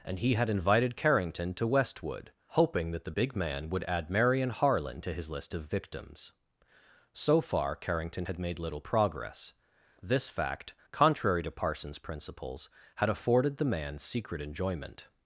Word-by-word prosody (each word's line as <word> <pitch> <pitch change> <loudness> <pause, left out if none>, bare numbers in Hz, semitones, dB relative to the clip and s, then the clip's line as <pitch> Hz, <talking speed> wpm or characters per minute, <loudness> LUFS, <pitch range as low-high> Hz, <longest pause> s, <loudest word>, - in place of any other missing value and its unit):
And 95 0 -6
he 125 +2 +3
had 120 0 +2
invited 105 +5 +4
Carrington 90 - +2
to 115 - 0
Westwood, 135 0 0 0.2
hoping 155 - +3
that 85 - -7
the - - -6
big 120 +4 -1
man 80 -5 -3
would 95 +1 -2
add 85 -3 -2
Marion 125 +6 +4
Harlan 110 - +1
to - - -4
his 85 -3 -6
list 70 -3 -6
of 85 -3 -5
victims. 75 - -7 0.8
So 155 +2 +4
far, 70 - -1
Carrington 85 +1 -4
had 90 -1 -6
made 85 -1 -4
little 80 -3 -6
progress. 105 - -1 0.5
This - - +1
fact, - - -4 0.2
contrary 110 - +4
to 80 - -5
Parsons' 75 -1 -4
principles, 70 -4 -9 0.3
had - - +2
afforded 125 +4 +3
the 155 - 0
man 75 - -2
secret 95 -8 -1
enjoyment. 80 +2 -5
90 Hz, 155 wpm, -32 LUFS, 80-120 Hz, 0.8 s, invited